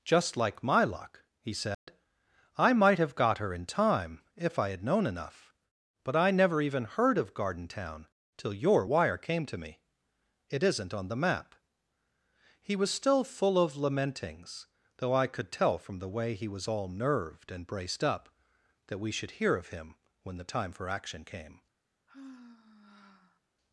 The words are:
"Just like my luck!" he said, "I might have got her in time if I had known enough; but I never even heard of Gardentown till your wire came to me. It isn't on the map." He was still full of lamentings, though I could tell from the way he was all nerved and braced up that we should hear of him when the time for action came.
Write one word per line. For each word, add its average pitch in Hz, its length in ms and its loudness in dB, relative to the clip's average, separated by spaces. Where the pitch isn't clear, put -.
"Just - 320 2
like 113 280 -2
my 160 200 4
luck!" 90 420 -6
he 117 140 -8
said, - 400 -8
"I 202 160 6
might 202 240 8
have 160 160 2
got 113 240 4
her 98 160 -4
in 87 140 -6
time 113 540 0
if 170 220 -2
I 101 120 2
had 92 140 -6
known 175 220 2
enough; 85 480 -8
but 131 120 -4
I 180 160 4
never 185 280 4
even 139 260 0
heard 240 340 2
of 113 160 -4
Gardentown 87 720 -6
till 107 180 -6
your 120 340 2
wire 127 320 2
came 165 300 -4
to - 100 -8
me. 80 240 -12
It 139 140 -2
isn't 110 300 0
on 95 160 -4
the 113 80 -4
map." 143 400 -2
He 202 160 -2
was 190 160 0
still 269 320 2
full 196 340 2
of 156 180 4
lamentings, 135 920 -4
though 127 160 0
I 131 120 4
could 117 240 -8
tell 120 280 2
from 95 200 -10
the 92 100 -8
way 117 260 -4
he 104 140 -6
was 98 200 -8
all 104 180 -2
nerved 95 640 -4
and 90 160 -10
braced 95 380 -6
up 117 240 -2
that 98 120 -6
we 107 120 -4
should - 220 -6
hear 190 240 0
of 87 120 -8
him 80 280 -12
when 92 140 -8
the 87 80 -10
time 101 260 -4
for 90 180 -10
action 92 360 -8
came. 82 360 -16